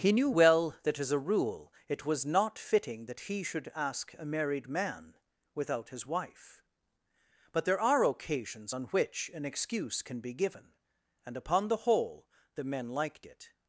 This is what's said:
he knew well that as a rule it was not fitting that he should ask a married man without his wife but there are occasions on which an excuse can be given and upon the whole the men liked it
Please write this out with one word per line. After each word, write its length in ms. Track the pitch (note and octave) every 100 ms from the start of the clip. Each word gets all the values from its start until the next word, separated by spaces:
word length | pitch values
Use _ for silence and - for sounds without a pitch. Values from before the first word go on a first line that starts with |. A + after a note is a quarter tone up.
he 100 | F#3+
knew 200 | G#3+ C#4+
well 480 | E3+ D#3+ E3 E3 -
that 160 | D3+ C#3+
as 100 | C3
a 80 | C#3+
rule 560 | C#3+ G#3 A#2 F2 D2 - _
it 180 | C#3+
was 180 | C#3+ D3
not 360 | C3+ F3 G#3+ -
fitting 480 | - G#3+ C3+ A2+ A#2
that 140 | B2
he 200 | - G3+
should 300 | F3 D#3+ C#3
ask 400 | D#3+ C#3+ C3 - -
a 60 |
married 440 | D3+ D#3 D3 C#3+ B2
man 460 | D3+ G3 F2 D#2+ - _ _ _
without 340 | - C#3+ B2+ A2
his 160 | B2
wife 560 | A#2+ E3+ C#3+ - - - _ _ _ _ _ _ _ _ _
but 140 | E3
there 160 | E3 F#3+
are 240 | A3+ C#4
occasions 680 | F3+ C3 - C#3+ G#2+ A2+ G#2+
on 140 | C3 B2
which 440 | F#3+ D3 - -
an 120 | E3
excuse 580 | C#3+ - - A3+ C3 -
can 160 | - B2
be 140 | A#2+
given 400 | B2+ F#3+ - - _ _ _ _ _
and 120 | - B2
upon 320 | - F3+ G#3
the 180 | G#3+ A#3+
whole 400 | G#3 G2+ D2+ _ _ _ -
the 80 |
men 240 | C3+ C#3 A#2+
liked 360 | C3 D3+ -
it 280 | D#2 - - _